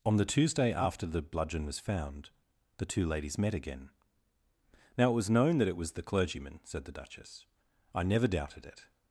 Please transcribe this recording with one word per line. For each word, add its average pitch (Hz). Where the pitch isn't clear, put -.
On 107
the 101
Tuesday 139
after 90
the 82
bludgeon 78
was 71
found, 73
the -
two 95
ladies 76
met 104
again. 67
"Now 123
it -
was 104
known 135
that 107
it 90
was 82
the 90
clergyman," 78
said 69
the 73
Duchess. -
"I -
never 107
doubted 82
it." -